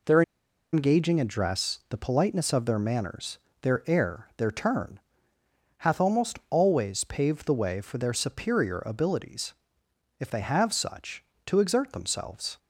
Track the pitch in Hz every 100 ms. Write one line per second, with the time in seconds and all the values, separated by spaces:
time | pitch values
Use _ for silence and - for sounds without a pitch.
0 | - 160 170 _ _ _ _ 160 143 160
1 | 165 170 113 - 90 95 - - _ 107
2 | - 127 196 185 - 131 117 110 104 120
3 | 92 - - - _ _ 131 127 - 170
4 | 95 85 - - 110 - 220 254 - 98
5 | _ _ _ _ _ _ _ _ 170 156
6 | 190 226 233 - _ 160 196 156 101 95
7 | - - 143 151 - 135 95 95 - 127
8 | 123 120 135 - - 240 107 90 - 110
9 | 170 165 - - - _ _ _ _ _
10 | _ _ - 113 104 151 220 - - -
11 | - - _ _ - 196 196 240 269 -
12 | - - - 107 - -